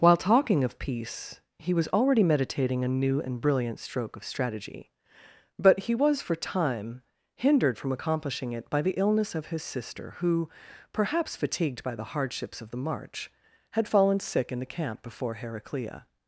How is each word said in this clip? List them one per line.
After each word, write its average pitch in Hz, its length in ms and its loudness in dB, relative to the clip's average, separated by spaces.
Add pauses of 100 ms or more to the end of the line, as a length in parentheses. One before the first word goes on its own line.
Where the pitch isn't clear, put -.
While 170 160 8
talking 202 460 4
of - 160 -4
peace - 600 -8 (180)
he 175 160 -2
was 165 140 2
already 233 340 4
meditating 131 600 2
a 127 40 0
new 135 340 0
and 123 180 -6
brilliant 123 400 0
stroke - 360 -6
of 107 80 -14
strategy, - 640 -6 (720)
but 190 220 8
he 233 120 0
was 277 300 2
for - 120 0
time 123 680 -2 (320)
hindered 226 420 4
from 135 140 -4
accomplishing 135 600 -2
it 117 160 -6
by 147 140 0
the 180 160 0
illness 214 380 0
of 160 180 -4
his 160 80 -4
sister, - 560 -8
who, 170 320 0 (420)
perhaps 277 440 -2
fatigued 143 480 -2
by 123 100 -4
the 113 240 -8
hardships 131 440 -4
of 113 100 -12
the 120 60 -6
march, 135 520 -6 (440)
had 220 140 0
fallen 196 360 4
sick - 320 -2
in 123 80 -4
the - 140 -10
camp 127 280 -4
before 117 300 -6
Heraclea. 113 760 -8 (200)